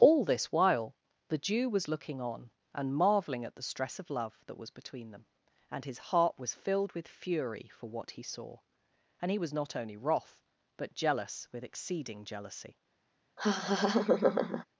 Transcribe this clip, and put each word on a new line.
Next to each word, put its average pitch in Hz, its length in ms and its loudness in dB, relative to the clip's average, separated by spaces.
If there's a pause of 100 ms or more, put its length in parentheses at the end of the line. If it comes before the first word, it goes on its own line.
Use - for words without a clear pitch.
All 285 220 10
this 143 280 0
while, 151 440 2 (340)
the 160 80 0
Jew 233 320 0
was 202 180 0
looking 151 320 -4
on 120 300 -6 (240)
and 139 220 -2
marvelling 165 500 2
at - 100 -8
the - 60 -14
stress - 380 -6
of 170 100 -12
love 117 380 -4
that 117 100 -10
was 113 140 -12
between 120 400 -12
them, 107 140 -16 (440)
and 131 160 -6
his - 240 -10
heart 170 300 6
was 123 160 -6
filled 196 380 0
with 165 140 -8
fury 127 680 -4
for 120 100 -10
what 113 240 -8
he 123 120 -12
saw 113 340 -10 (640)
and 180 100 0
he 202 60 2
was 165 160 0
not 147 220 -2
only 110 220 -4
wroth, 139 440 0 (360)
but - 180 -6
jealous 139 560 0
with 120 140 -10
exceeding 117 580 -6
jealousy. 104 560 -10 (2000)